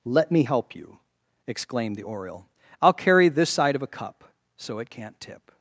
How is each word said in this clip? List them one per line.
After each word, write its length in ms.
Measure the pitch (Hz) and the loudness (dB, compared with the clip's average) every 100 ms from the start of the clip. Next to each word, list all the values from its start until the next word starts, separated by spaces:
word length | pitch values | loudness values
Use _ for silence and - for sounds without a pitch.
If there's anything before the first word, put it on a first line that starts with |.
"Let 280 | 120 135 156 | 2 2 4
me 120 | 170 | 2
help 340 | 123 127 - | 2 0 -4
you." 240 | 85 - - _ _ _ _ - | -18 -20 -20 _ _ _ _ -12
exclaimed 480 | 110 - 123 113 | -12 -6 -6 -4
the 80 | 104 | -8
oriole. 440 | 101 107 92 90 95 _ _ - | -10 -10 -10 -14 _ _ _ 2
"I'll 120 | 170 | 2
carry 360 | 180 185 185 175 | 4 4 6 6
this 200 | 143 165 | 4 0
side 280 | - 143 | 2 0
of 80 | 139 | 0
a 40 | 135 | -8
cup, 380 | - 104 _ _ _ _ _ | -12 -14 _ _ _ _ _
so 220 | - 110 | -12 -10
it 120 | 117 | -10
can't 280 | - 107 _ | -14 -16 _
tip." 320 | - 107 _ _ | -20 -20 _ _